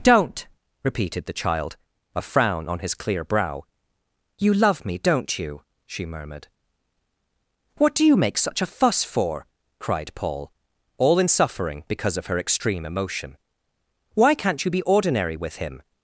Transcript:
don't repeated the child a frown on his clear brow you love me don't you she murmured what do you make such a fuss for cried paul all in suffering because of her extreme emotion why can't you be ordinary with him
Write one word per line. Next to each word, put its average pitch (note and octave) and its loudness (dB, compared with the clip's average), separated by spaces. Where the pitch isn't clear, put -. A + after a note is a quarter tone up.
don't A3 4
repeated F#2+ -2
the F2 -8
child D#2+ -2
a - 0
frown F#2+ 0
on E2+ -4
his E2+ -6
clear F#2 -4
brow D#2 -2
you G3+ 4
love G3+ 2
me F2+ -6
don't D3 0
you D2 -8
she - -10
murmured D2+ -12
what D4 4
do D4+ 2
you D4+ 8
make A#2+ 2
such - -4
a - 0
fuss - 0
for E2 -4
cried D#2+ -4
paul C#2+ -6
all D3+ 4
in F#3 2
suffering E2 -2
because F2 -4
of F2 -8
her F2+ 0
extreme F2+ -4
emotion E2+ -6
why C4 4
can't F#3 -4
you F3+ -2
be F3+ 0
ordinary C#3+ 2
with D#2+ -8
him C2+ -8